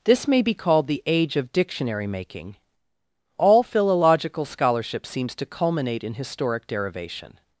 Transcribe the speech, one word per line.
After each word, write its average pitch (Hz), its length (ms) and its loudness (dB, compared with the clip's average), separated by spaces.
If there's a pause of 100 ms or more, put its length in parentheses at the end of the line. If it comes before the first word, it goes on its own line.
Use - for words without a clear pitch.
This 247 240 4
may 262 140 4
be 214 140 0
called 156 320 2
the 147 180 -4
age 160 300 0
of 131 160 -2
dictionary 120 560 -2
making. 95 480 -10 (840)
All 208 240 6
philological 170 840 2
scholarship 120 600 -2
seems 127 300 -6
to 139 100 -8
culminate 139 580 -2
in 107 120 -8
historic 120 500 -6
derivation. 90 720 -8 (200)